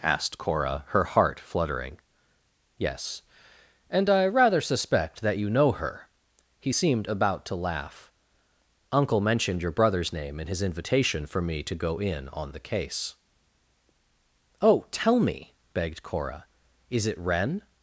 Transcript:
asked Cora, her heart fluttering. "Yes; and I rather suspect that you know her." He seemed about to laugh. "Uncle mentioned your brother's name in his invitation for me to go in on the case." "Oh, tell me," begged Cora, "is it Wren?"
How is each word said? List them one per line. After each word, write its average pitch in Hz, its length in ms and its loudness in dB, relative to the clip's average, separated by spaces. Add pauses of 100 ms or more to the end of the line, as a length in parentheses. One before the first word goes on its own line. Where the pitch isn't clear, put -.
asked 76 340 0
Cora, 73 500 -2
her 98 160 4
heart 85 360 2
fluttering. 71 600 -4 (760)
"Yes; - 440 -6 (680)
and 190 220 2
I 190 160 6
rather 202 360 4
suspect - 600 0
that 104 160 2
you 104 100 -2
know 123 260 4
her." - 360 -8 (500)
He 135 140 -2
seemed 120 380 2
about 98 380 0
to - 80 -4
laugh. 85 560 -6 (840)
"Uncle 131 280 2
mentioned 104 400 0
your 85 100 -2
brother's 95 420 2
name 73 260 -8
in 80 80 -8
his 92 160 -4
invitation 85 640 -2
for 92 140 -4
me 80 220 -4
to - 120 -6
go 82 240 -4
in 78 300 -4
on 69 240 -10
the - 120 -14
case." - 520 -6 (1400)
"Oh, 196 300 6
tell 240 280 2
me," 101 360 -2 (180)
begged 82 300 -4
Cora, 73 440 -6 (420)
"is 113 180 -2
it 104 120 -2
Wren?" 92 440 0 (200)